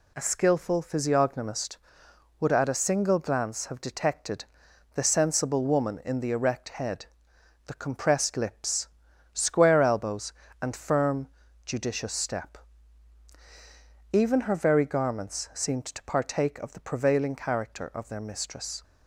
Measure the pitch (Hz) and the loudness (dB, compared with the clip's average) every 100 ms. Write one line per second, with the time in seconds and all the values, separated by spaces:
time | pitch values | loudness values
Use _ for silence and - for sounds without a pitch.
0 | _ - - - 180 175 - 175 160 156 | _ -8 -6 2 4 2 2 -2 0 -2
1 | 143 143 139 - 110 107 - - _ _ | 2 4 2 0 -6 -6 -8 -12 _ _
2 | - _ _ _ 156 131 135 127 - 190 | -20 _ _ _ 2 2 2 0 0 0
3 | 196 185 151 135 110 113 - 127 127 - | 2 2 2 -2 -2 -6 -10 -10 -10 -2
4 | 156 - - 104 - _ _ _ _ - | -2 -2 -8 -8 -8 _ _ _ _ -2
5 | 135 165 156 - 135 135 131 147 113 104 | 0 2 2 0 0 0 2 2 0 -4
6 | - 127 120 117 127 123 - - 123 95 | -4 -4 -2 2 0 0 -10 -6 -6 -6
7 | - _ _ _ _ _ - - 143 127 | -10 _ _ _ _ _ -16 -10 -8 0
8 | 165 143 - - 110 _ - - - _ | 2 2 2 -2 -4 _ -6 -6 -6 _
9 | _ _ _ - - - 165 160 131 113 | _ _ _ -6 -2 6 6 8 6 4
10 | 107 104 - - - - 127 - - 147 | 0 -6 -8 -16 -20 -6 -6 -6 0 2
11 | 143 139 135 _ _ _ - 120 120 - | 2 0 -6 _ _ _ -8 -4 -4 -6
12 | 110 - - 98 - - - - _ - | -6 -6 -6 -6 -8 -20 -20 -20 _ -20
13 | - - - - - - - - - - | -20 -20 -20 -20 -20 -20 -20 -20 -20 -20
14 | - 202 226 254 226 185 160 151 143 139 | 0 2 4 2 0 2 4 4 4 0
15 | 131 110 98 - - - - 127 - - | 0 -2 -6 -8 -10 -6 -4 -4 -6 -14
16 | - 143 - - 147 - 117 - - 127 | -2 -2 0 -2 -2 -2 -14 -14 -8 0
17 | 139 139 139 135 - 120 107 - 90 - | 4 4 0 -4 -2 -2 -4 -10 -10 -10
18 | 113 107 107 101 - - - - _ _ | -8 -10 -8 -8 -10 -10 -12 -12 _ _